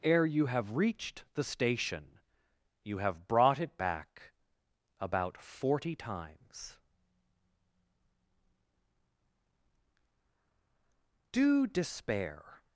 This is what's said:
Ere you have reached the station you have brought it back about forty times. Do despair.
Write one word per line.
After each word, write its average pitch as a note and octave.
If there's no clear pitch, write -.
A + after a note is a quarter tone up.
Ere E3
you D3+
have A#2+
reached -
the D3
station A2+
you G#2
have F#2
brought B2+
it D#3+
back -
about F#2
forty D3
times. -
Do C#4
despair. G2